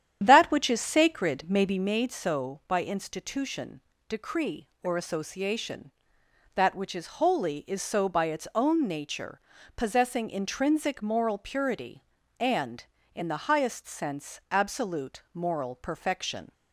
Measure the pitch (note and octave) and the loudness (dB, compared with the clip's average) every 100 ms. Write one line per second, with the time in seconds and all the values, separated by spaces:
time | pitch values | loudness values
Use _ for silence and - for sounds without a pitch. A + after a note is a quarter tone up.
0 | _ _ G3+ C#4+ E4+ D4 - A#3 - D#4 | _ _ 10 10 10 2 2 0 2 4
1 | D#4+ - F3 C3 D#3+ G3 G3 F#3+ G3 G#3+ | 4 4 -2 -2 0 2 2 2 0 0
2 | B3 - F#3 D3 C3 C#3+ _ F3+ - G3+ | -2 -4 -2 -2 -4 -10 _ -2 -2 -6
3 | - F#3 - C#4 C4+ - B2+ C3 _ _ | -6 -10 -8 -6 -6 -6 -10 -14 _ _
4 | _ A3 - E4 C4+ D3+ _ _ F#3 F3 | _ -10 -6 -4 -4 -6 _ _ -4 -4
5 | E3+ D#3+ D3+ - G3 A3+ - - D3 _ | -2 -6 -6 -6 -4 -4 -6 -10 -14 _
6 | _ _ _ _ _ - F#3 F3+ F#3+ F3+ | _ _ _ _ _ 2 2 2 -8 -8
7 | - - E4 F4+ F3 C#3+ - F#3+ - G#3 | -10 0 2 2 0 -4 -6 -8 -2 0
8 | G3 F3 E3 D#3 - A3 C#4+ E4 A#3+ D#3 | 2 2 0 -4 -4 0 2 2 2 -2
9 | C#3+ - - - _ - - - A3 B3 | -6 -8 -10 -14 _ -20 -18 -6 0 2
10 | B3 B3 A3 G3 G3 - C#4 D4+ D4+ C#4 | 2 -2 -4 -4 -4 0 2 4 2 -4
11 | G#3 A3+ A3+ G3+ - C4+ C#4 G3+ A#2+ - | -2 0 0 -2 -6 -2 -2 -2 -8 -16
12 | _ _ _ _ C4 G3 B2+ A#2+ - _ | _ _ _ _ 0 0 -2 -8 -18 _
13 | _ - E3+ D3+ - D4+ B3+ - - - | _ -8 -4 -4 2 2 2 -4 -14 -8
14 | D3+ C#3+ - - _ F#3+ G3+ - G#3+ E3 | -6 -6 -12 -20 _ 0 0 -2 -4 -4
15 | C3 - _ E3+ F3 D#3+ B2+ B2+ - D#3 | -6 -14 _ -6 -4 -2 -4 -8 -8 -4
16 | F#3+ F3+ - G#2+ - _ _ | -2 -2 -4 -8 -12 _ _